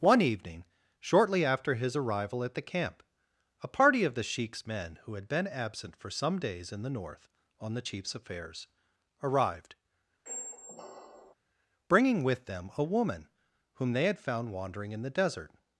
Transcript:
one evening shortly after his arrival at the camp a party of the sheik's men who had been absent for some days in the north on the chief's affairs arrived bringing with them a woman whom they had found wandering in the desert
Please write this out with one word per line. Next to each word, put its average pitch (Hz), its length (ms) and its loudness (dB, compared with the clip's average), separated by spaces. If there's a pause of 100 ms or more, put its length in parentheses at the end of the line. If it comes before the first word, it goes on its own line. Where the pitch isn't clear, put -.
one 220 180 8
evening 98 460 0 (340)
shortly 190 460 4
after 131 300 2
his 120 200 -2
arrival 117 480 -2
at 123 120 -6
the 156 80 -6
camp 165 400 -6 (580)
a - 60 -10
party 269 360 6
of 135 120 0
the 113 80 -2
sheik's - 420 -4
men 92 380 -6
who 110 100 -10
had 98 140 -8
been 165 180 0
absent 113 500 -8
for - 140 -10
some 170 300 -2
days 90 320 -6
in 104 100 -8
the 123 80 -4
north 95 400 -8 (300)
on 110 160 -6
the 123 80 -4
chief's 101 340 -8
affairs 87 520 -10 (540)
arrived 123 540 0 (2000)
bringing 220 340 6
with 127 240 0
them 92 320 -8
a 147 60 0
woman 160 440 -2 (460)
whom 123 200 -2
they 131 100 2
had 196 160 0
found 117 340 -4
wandering 95 380 -6
in 110 100 -6
the 131 80 -6
desert 92 420 -2 (280)